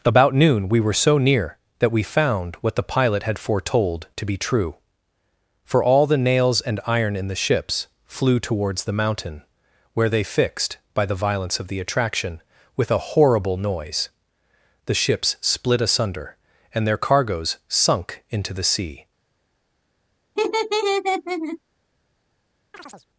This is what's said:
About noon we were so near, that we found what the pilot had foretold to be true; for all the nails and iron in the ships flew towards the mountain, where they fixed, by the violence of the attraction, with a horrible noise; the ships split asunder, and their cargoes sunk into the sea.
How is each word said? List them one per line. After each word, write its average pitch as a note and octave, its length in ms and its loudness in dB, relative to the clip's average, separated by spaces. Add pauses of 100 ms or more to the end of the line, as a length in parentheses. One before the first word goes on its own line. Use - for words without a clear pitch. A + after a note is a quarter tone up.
About B2+ 300 6
noon C3+ 340 4
we A#2 120 4
were G#2+ 160 2
so D3+ 220 4
near, C3 400 2 (200)
that A#2 140 2
we A2+ 120 2
found G2+ 580 0
what A2+ 140 -2
the - 80 0
pilot A2+ 400 0
had G#2+ 140 -2
foretold F#2+ 800 -2
to - 100 -6
be G2+ 120 -2
true; F#2 400 -2 (880)
for - 200 2
all C#3 240 4
the D3 100 2
nails B2+ 420 2
and G#2+ 280 -4
iron A2+ 280 0
in G2 120 -4
the F#2+ 80 -6
ships - 520 -2 (200)
flew B2+ 320 0
towards G2+ 460 -4
the G#2 140 -2
mountain, G2 440 -4 (500)
where A2+ 160 2
they G#2+ 140 2
fixed, - 540 -2 (180)
by G#2 100 2
the G2 100 -2
violence G2 440 -2
of F#2+ 80 -10
the F#2+ 120 -6
attraction, F#2+ 640 -4 (340)
with A#2+ 140 -2
a - 240 -2
horrible G#2+ 440 4
noise; F2+ 520 -6 (760)
the - 80 -2
ships - 440 0
split - 420 0
asunder, G2 540 -2 (380)
and A2 140 0
their G#2+ 100 2
cargoes G#2+ 600 0 (100)
sunk - 640 -2
into G2 240 -4
the F#2 100 -6
sea. D#2 400 -4 (4000)